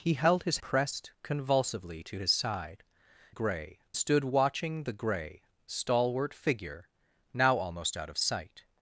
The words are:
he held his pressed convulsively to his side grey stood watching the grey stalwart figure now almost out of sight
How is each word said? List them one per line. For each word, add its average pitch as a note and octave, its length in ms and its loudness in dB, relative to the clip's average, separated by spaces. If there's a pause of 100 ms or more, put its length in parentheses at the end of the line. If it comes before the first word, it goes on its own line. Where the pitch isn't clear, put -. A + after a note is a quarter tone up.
he E3+ 120 4
held E3+ 280 4
his E3+ 180 0
pressed - 500 -2 (100)
convulsively C3 840 0
to - 120 -8
his F#2+ 140 -2
side E2+ 540 -4 (440)
grey F#2 500 -2 (180)
stood D3 280 4
watching C#3 580 2
the B2+ 100 -6
grey G2+ 500 -4 (220)
stalwart B2 680 0
figure F2 540 -4 (440)
now C3 240 4
almost E2+ 400 -4
out D#2 120 -6
of D#2 100 -8
sight - 460 -4 (160)